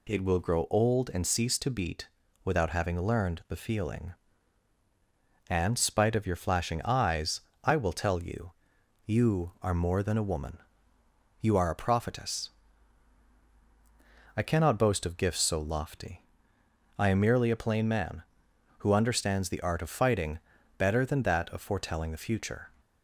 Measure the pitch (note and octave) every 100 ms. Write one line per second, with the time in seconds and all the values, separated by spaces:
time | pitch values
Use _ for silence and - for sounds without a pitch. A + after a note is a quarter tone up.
0 | - G2+ F#2+ F#2 F2 E2+ - G#2+ A#2+ B2
1 | B2+ F2+ F2 - A#2+ - C#3+ A#2 F2 -
2 | - _ _ _ - F2 E2 F2 F2 F2
3 | F#2+ A#2 F#2 E2 - - - A2 D2+ -
4 | - - _ _ _ _ _ _ _ _
5 | _ _ _ _ _ F2 F2 B2 - -
6 | G#2+ A2 F#2+ E2+ - F2+ - E2 - C3
7 | G2 D#2+ D#2+ - _ _ - D3+ G2 -
8 | G#2 F2+ E2+ - F#2 _ _ _ _ _
9 | - A2 A#2+ F#2+ E2+ - F#2 F2 F2 F#2
10 | G2+ A2 G2+ D#2+ - - _ _ _ _
11 | _ _ _ _ A2 G2 F2 D#2 - A#2+
12 | - - - - - _ _ _ _ _
13 | _ _ _ _ _ _ _ _ _ _
14 | - - - - - D#3+ D#3+ A2 A2 G2
15 | F2 F2 F#2 - - D#2+ D2+ D#2 D2+ -
16 | - F2 _ _ _ _ _ _ _ -
17 | G2+ F#2+ G#2 B2 A#2 A2+ - A2 A2 A2
18 | D#2+ E2+ - _ _ _ _ _ G#2 G2+
19 | A2+ G#2 G2+ G2 F#2 - F2+ E2 E2+ -
20 | B2+ G#2 D#2 D#2 _ _ _ _ F#2+ A#2
21 | C3 C#3+ G#2+ E2+ E2+ - - G2 - D#2+
22 | D#2+ D#2+ - A2 - - - _ _ _